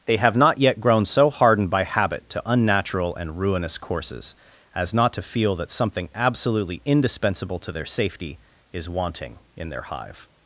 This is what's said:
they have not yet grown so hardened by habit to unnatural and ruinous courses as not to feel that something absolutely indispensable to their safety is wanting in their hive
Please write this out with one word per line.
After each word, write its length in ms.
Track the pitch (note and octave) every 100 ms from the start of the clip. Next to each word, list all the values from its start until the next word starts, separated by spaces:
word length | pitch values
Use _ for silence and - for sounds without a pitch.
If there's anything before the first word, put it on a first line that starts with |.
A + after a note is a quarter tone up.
they 120 | - A2
have 180 | A#2
not 220 | A2 D3 -
yet 240 | C3 A#2+
grown 240 | B2 A2
so 240 | G2+ - D3
hardened 400 | - A#2+ G#2+ F#2+
by 140 | F#2+
habit 460 | F#2+ - G2 D#2+ _
to 100 | -
unnatural 680 | - B2 A2 G2+ - F#2+ F2
and 240 | - E2 E2
ruinous 380 | G2 F#2 E2+ -
courses 580 | - E2+ - A#1+ - - - _ _
as 200 | F#2 F2
not 200 | A2+ A#2+
to 80 | -
feel 340 | - A#2+ G#2+ F2
that 120 | E2
something 400 | - A2+ - F2+
absolutely 640 | G#2 B2+ B2 B2+ A2 F2 F2
indispensable 760 | C#3+ D3 B2+ - G#2+ F#2 F#2+ F2+
to 120 | -
their 140 | D#2+
safety 540 | D2+ - G2+ - E2 C#2 _ _ _
is 160 | F2+ E2
wanting 480 | F2 F2 D#2+ B1 A1+ _
in 140 | - E2
their 140 | B1+
hive 440 | - C#2 G1+ - - _